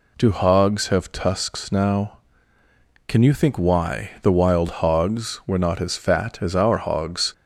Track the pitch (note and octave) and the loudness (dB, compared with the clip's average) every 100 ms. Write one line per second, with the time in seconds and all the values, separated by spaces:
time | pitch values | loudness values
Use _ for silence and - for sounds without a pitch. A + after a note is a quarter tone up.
0 | _ - A#2+ G2 F#2 F#2+ G2 G#2 - F#2+ | _ 0 0 2 4 4 2 0 -2 -2
1 | - - F#2 F#2 - - - G2 G2+ G2+ | -2 -4 -4 -4 -8 -10 -4 0 0 0
2 | G#2 - _ _ _ _ _ _ _ _ | -4 -10 _ _ _ _ _ _ _ _
3 | - A2 B2+ C#3+ D#3 A#2 F2 F2 E2+ - | -2 4 4 4 0 2 2 2 0 -6
4 | G#2+ - G#2 F2+ F2+ F2 E2+ - E2+ D#2+ | -10 -2 2 4 4 2 0 -2 0 2
5 | F2+ A2+ A2+ - - F#2 F2 E2+ F2 - | 0 -4 -8 -10 -4 -2 -2 -2 -6 -4
6 | - E2 - - F2+ F2+ G#2+ F2+ - D#2 | 0 0 -2 -8 -4 0 0 0 -2 -4
7 | D#2+ F2+ - - | -6 -4 -6 -6